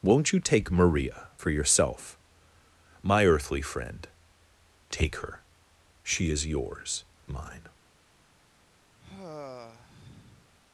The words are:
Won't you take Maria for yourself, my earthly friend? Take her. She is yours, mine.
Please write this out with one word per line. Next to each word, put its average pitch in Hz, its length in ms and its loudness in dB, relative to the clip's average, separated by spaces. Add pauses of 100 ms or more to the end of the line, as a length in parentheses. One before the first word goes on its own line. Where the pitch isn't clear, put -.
Won't 123 300 4
you 190 60 2
take 113 320 2
Maria 85 560 2 (100)
for - 140 -2
yourself, - 640 0 (840)
my 104 200 4
earthly 76 380 4
friend? - 460 -10 (800)
Take - 280 -4
her. - 260 -14 (580)
She - 300 -2
is 73 160 -2
yours, - 580 -8 (220)
mine. - 420 -14 (3000)